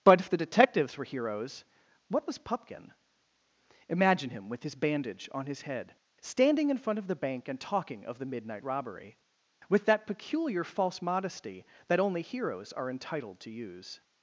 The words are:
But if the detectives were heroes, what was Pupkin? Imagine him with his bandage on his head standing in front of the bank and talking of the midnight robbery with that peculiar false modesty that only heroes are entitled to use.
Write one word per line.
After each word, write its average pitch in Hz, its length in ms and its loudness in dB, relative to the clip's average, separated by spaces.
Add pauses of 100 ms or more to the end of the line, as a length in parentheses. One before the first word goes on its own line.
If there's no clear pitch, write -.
But 185 160 12
if 185 100 -8
the 180 80 0
detectives 165 600 4
were 139 60 -6
heroes, 117 600 -6 (440)
what - 180 0
was - 120 -6
Pupkin? - 560 -8 (920)
Imagine 180 440 4
him 101 180 -10
with 120 140 -8
his 151 120 -6
bandage 135 560 -2
on 135 140 -6
his 139 160 -8
head 123 340 -8 (280)
standing 285 460 4
in 277 80 0
front 214 220 -4
of 196 80 -10
the 180 80 -2
bank 131 320 -4
and 131 120 -6
talking 139 460 -4
of 117 140 -10
the 135 80 -6
midnight 110 360 -8
robbery 123 540 -8 (540)
with 202 160 4
that 214 220 4
peculiar 214 580 -2
false - 360 -2
modesty 175 640 -4 (220)
that 175 120 4
only 185 220 2
heroes 165 520 -6
are 131 160 -4
entitled 127 500 -8
to 113 120 -14
use. 101 500 -12 (220)